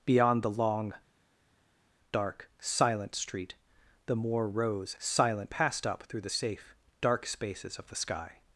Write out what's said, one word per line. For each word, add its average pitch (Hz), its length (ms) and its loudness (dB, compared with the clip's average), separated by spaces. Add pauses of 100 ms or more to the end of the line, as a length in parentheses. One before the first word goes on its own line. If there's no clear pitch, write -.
Beyond 120 380 6
the 110 80 0
long, 107 440 0 (1160)
dark, 101 400 -2 (100)
silent 107 540 0
street - 400 -8 (520)
the 127 100 0
moor 113 320 0
rose 101 500 -2
silent 110 540 2
passed - 360 0
up 98 180 -2
through - 160 -8
the 98 100 -8
safe, - 480 -6 (240)
dark 120 260 2
spaces - 520 -8
of - 100 -16
the - 80 -14
sky. - 460 -6 (140)